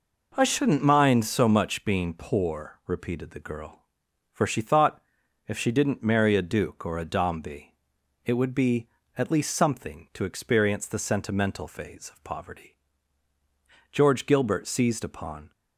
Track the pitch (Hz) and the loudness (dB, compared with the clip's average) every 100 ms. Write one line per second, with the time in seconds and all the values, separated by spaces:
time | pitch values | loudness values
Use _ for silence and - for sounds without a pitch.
0 | _ _ _ - 262 - 254 143 143 147 | _ _ _ 0 0 2 2 4 4 6
1 | 139 123 110 - 120 107 90 - - 95 | 6 4 2 2 4 4 2 -4 -2 -2
2 | 87 82 - 113 85 76 76 - - 87 | -2 -8 -4 -2 -2 -6 -12 -16 -6 -6
3 | - 82 80 73 - 76 78 - _ _ | -4 -8 -10 -16 -12 -12 -12 -18 _ _
4 | _ _ _ _ 104 - - 151 151 - | _ _ _ _ -2 -2 0 2 2 0
5 | _ _ _ _ - 107 123 117 143 - | _ _ _ _ -10 -4 0 2 0 0
6 | 110 113 107 101 87 110 87 - 87 82 | 0 2 4 2 2 -2 -2 -6 -8 -6
7 | 82 98 90 82 76 71 - _ _ _ | -4 -2 -2 -4 -10 -14 -18 _ _ _
8 | _ _ - 123 131 127 127 120 - _ | _ _ -4 -2 -2 0 0 0 -6 _
9 | _ - 120 160 - - 160 131 76 76 | _ -8 -2 -2 -2 0 0 0 -10 -14
10 | - - 95 - - 113 104 104 - 107 | -18 -6 -6 -6 0 2 4 0 -6 -8
11 | - 104 - 98 98 - - - - - | -2 -2 -2 -2 -2 -4 -12 -12 -16 -16
12 | - _ - 78 - - - _ _ _ | -20 _ -10 -10 -10 -20 -20 _ _ _
13 | _ _ _ _ _ _ _ _ _ - | _ _ _ _ _ _ _ _ _ 2
14 | 143 131 - 139 117 92 - - 120 113 | 4 2 2 2 2 -2 -2 0 0 0
15 | 82 - 82 76 78 _ _ | -8 -10 -12 -12 -18 _ _